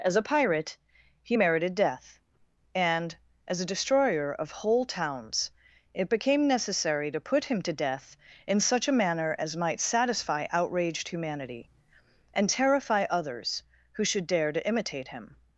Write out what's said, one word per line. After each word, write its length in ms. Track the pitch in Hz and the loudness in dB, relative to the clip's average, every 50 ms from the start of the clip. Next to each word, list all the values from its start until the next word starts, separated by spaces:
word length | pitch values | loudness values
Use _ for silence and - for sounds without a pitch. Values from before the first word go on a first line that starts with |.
| - | 2
As 120 | 185 175 | 4 2
a 80 | 220 214 | 2 2
pirate, 540 | - 294 302 269 202 160 156 - - - _ _ _ _ - _ _ _ _ | 2 2 2 4 4 2 0 0 -4 -12 _ _ _ _ -20 _ _ _ _
he 160 | _ - 233 | _ 0 2
merited 400 | 226 196 170 165 160 165 185 185 | 4 4 4 4 4 2 0 2
death, 460 | 190 196 151 127 127 - - - _ _ _ _ _ - _ _ _ _ _ | 2 2 2 0 -4 -12 -20 -20 _ _ _ _ _ -20 _ _ _ _ _
and 440 | _ 185 180 170 165 165 170 165 160 - _ _ _ _ _ - | _ 0 2 2 2 0 -2 -6 -8 -12 _ _ _ _ _ -6
as 100 | 185 170 | -4 -4
a 60 | 185 | -2
destroyer 680 | 170 196 - - - 269 269 277 262 180 151 147 143 | -4 -4 -6 0 2 4 4 4 4 2 0 -2 -2
of 200 | 139 - 160 151 | -4 -6 -6 -8
whole 320 | - - - 214 226 247 254 | -8 -6 0 2 2 2 2
towns, 680 | 247 - 185 165 151 139 127 113 - - - - - _ _ _ _ _ _ _ _ | -2 -4 -4 -4 -4 -4 -8 -10 -6 -6 -6 -6 -6 _ _ _ _ _ _ _ _
it 160 | - - 190 - | -4 -4 0 0
became 380 | 233 214 - 262 277 294 294 | 0 0 2 2 4 4 4
necessary 640 | 285 262 226 - 214 190 - - 165 151 147 147 147 | 4 2 2 0 -2 -4 -2 0 0 0 0 -2 -2
to 80 | 139 156 | -4 -6
put 240 | _ - 269 294 | _ 0 0 0
him 180 | 285 - 262 190 | 2 0 -2 -2
to 100 | - 175 | -2 -4
death 420 | 156 135 151 135 131 135 - - - _ _ - - - _ | -2 -2 -2 -2 -2 -4 -8 -18 -20 _ _ -20 -20 -14 _
in 140 | - 196 208 | 0 2 2
such 260 | 202 - 247 240 - | 4 2 2 2 2
a 60 | 285 | 2
manner 420 | 269 240 202 175 170 165 160 156 - - | 2 4 4 2 0 0 -2 -2 -2 -2
as 180 | - 160 165 | -4 -6 -4
might 240 | 165 175 165 127 - | -2 -2 -2 -2 -2
satisfy 640 | - - - 233 247 247 214 - - - 151 151 147 - | -2 0 2 2 2 2 0 -4 -2 -2 -2 -2 -2 -2
outraged 560 | - 175 175 - 175 180 175 170 160 - - - | 0 0 0 0 0 0 0 0 -2 -6 -8 -6
humanity, 600 | - 170 165 156 147 147 135 120 123 117 - _ _ _ _ _ _ _ _ _ _ _ _ _ | -6 -4 -4 -4 -4 -6 -8 -10 -12 -14 -16 _ _ _ _ _ _ _ _ _ _ _ _ _
and 160 | - - 208 180 | -2 0 0 2
terrify 580 | - - 262 269 277 277 - - 220 202 196 - | 2 2 4 4 4 2 2 2 2 2 2 2
others 540 | 165 175 160 143 120 117 - - - - - _ _ _ _ _ _ | 0 -2 -2 -4 -8 -6 -6 -6 -6 -6 -8 _ _ _ _ _ _
who 100 | - 214 | -2 -2
should 200 | - - 208 175 - | 0 0 -2 0 0
dare 240 | 185 165 156 151 | 0 2 2 0
to 120 | 151 160 - | 0 -2 -2
imitate 440 | 208 226 233 - - - 139 127 - | 0 -2 -2 -2 -4 -8 -8 -10 -10
him. 260 | - 123 104 - - - _ _ _ | -14 -14 -14 -16 -20 -20 _ _ _